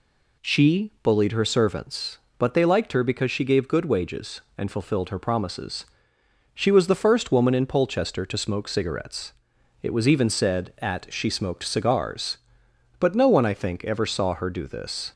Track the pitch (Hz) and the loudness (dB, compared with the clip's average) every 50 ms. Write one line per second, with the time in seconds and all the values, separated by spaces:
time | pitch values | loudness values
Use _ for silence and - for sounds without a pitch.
0 | _ _ _ _ _ _ _ _ - - - - 143 151 170 190 220 214 _ _ | _ _ _ _ _ _ _ _ -6 -2 4 4 6 6 4 2 -2 -6 _ _
1 | _ 113 107 104 104 104 113 113 110 - - 123 113 101 - 78 - - - - | _ 2 4 4 2 2 2 0 -2 0 2 2 2 2 0 -4 -10 -10 -12 -10
2 | - - - _ _ _ _ _ 123 123 - 170 170 170 180 220 220 - - 127 | -10 -12 -12 _ _ _ _ _ -2 0 2 2 2 4 2 2 0 0 -2 0
3 | 123 127 127 - 131 127 - - 139 127 135 135 123 - - 160 185 156 113 92 | 0 0 -2 -2 -2 -4 -2 -4 0 2 2 2 2 2 -2 -2 2 2 0 0
4 | 87 - - - - - - - _ _ _ - 98 101 - 104 92 - 110 95 | 0 -4 -6 -10 -10 -12 -16 -18 _ _ _ -6 -6 -4 -4 -6 -4 -2 -2 -2
5 | 92 - 101 90 - - 117 113 104 104 - - - - - - - _ _ _ | -2 -4 -6 -6 -2 -2 -2 -2 -2 -4 -8 -10 -10 -10 -10 -12 -14 _ _ _
6 | _ _ _ _ _ _ _ _ _ _ _ - - 196 202 196 170 180 185 - | _ _ _ _ _ _ _ _ _ _ _ -2 2 6 6 6 6 6 0 2
7 | - 214 233 233 - - - 123 123 127 127 127 131 - - 143 135 - - 92 | 4 4 4 4 2 2 2 4 4 4 2 2 0 0 2 0 0 0 0 -4
8 | 87 - - - 95 - - 104 - - 101 101 101 - - 104 90 87 71 - | -4 -4 -4 -6 -6 -4 -6 -6 -4 -2 -4 -4 -4 -4 -4 -2 -2 -2 -4 -6
9 | - - - - - - _ _ _ _ _ _ _ _ _ _ - - 87 117 | -8 -10 -12 -12 -14 -14 _ _ _ _ _ _ _ _ _ _ -6 -2 -2 0
10 | 110 135 156 139 123 110 - - 113 98 90 92 92 - - - - 104 92 90 | 2 4 4 4 2 0 2 0 0 0 0 0 -4 -6 -12 -6 -4 -4 -4 -4
11 | - - - - - 113 - - 107 92 87 _ - - - 127 - 113 127 104 | -8 -10 -10 -4 -4 -4 -4 -2 -4 -4 -6 _ -8 -6 -4 -2 0 0 0 0
12 | 65 53 50 - - - - _ _ _ _ _ _ _ _ _ _ _ _ _ | -2 -4 -8 -8 -8 -8 -8 _ _ _ _ _ _ _ _ _ _ _ _ _
13 | 175 180 175 233 269 269 214 143 120 107 98 - - 95 87 - - - 110 95 | 0 2 4 4 4 6 6 6 4 2 0 -2 -4 -4 -4 -4 -6 -6 -2 -2
14 | 110 - - - 101 92 87 - 92 92 87 90 73 69 - 57 50 - - - | -2 -2 -2 -2 0 -2 -2 -2 -4 -6 -4 -6 -8 -8 -8 -10 -8 -8 -8 -8
15 | - - _ | -10 -10 _